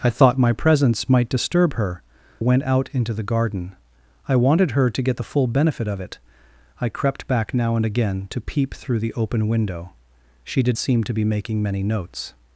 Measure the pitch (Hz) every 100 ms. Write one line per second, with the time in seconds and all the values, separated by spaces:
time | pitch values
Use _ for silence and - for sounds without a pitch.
0 | 123 - 131 131 123 117 160 151 135 113
1 | - 131 120 127 - 175 175 117 98 87
2 | _ _ _ _ 120 127 131 131 131 135
3 | 113 107 101 113 113 101 87 - _ _
4 | _ _ - 131 127 165 175 120 127 123
5 | 127 - - 143 127 120 160 - 107 98
6 | 90 - - _ - _ _ _ 120 -
7 | 139 - - 123 107 127 117 117 110 107
8 | 107 95 98 - - 147 135 - - 117
9 | 113 120 113 113 107 113 104 87 87 _
10 | _ _ _ _ - 143 120 113 - 123
11 | 110 110 107 104 - 107 104 98 98 110
12 | 87 - - _ _